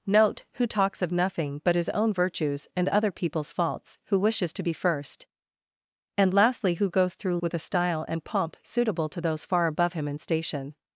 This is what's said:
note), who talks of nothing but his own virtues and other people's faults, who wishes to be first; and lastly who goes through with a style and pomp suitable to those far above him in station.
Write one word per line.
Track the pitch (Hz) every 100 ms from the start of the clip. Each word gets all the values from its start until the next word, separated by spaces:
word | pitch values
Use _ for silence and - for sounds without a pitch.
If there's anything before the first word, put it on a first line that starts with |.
note), | - 208 214 135 -
who | -
talks | 240 214 196 -
of | 170
nothing | 175 185 - 147 143
but | 175
his | 175 170
own | - 226
virtues | 185 180 - 147 143 -
and | - 180
other | 208 202
people's | - 165 165 147
faults, | - 165 135 - -
who | _ 196
wishes | 208 214 170
to | -
be | 165
first; | 160 185 147 143 - - _ _ _ _ _ _ _ _ -
and | 190
lastly | 190 226 254 190
who | 170 196
goes | 190 185
through | - 185 175
with | 165
a | 165
style | - 175 180 160 -
and | 165
pomp | - 208 165 -
suitable | - - 233 170 156
to | -
those | 156 160 -
far | 180 165
above | 156 175
him | 165 147
in | 143
station. | - 160 160 143 135 - _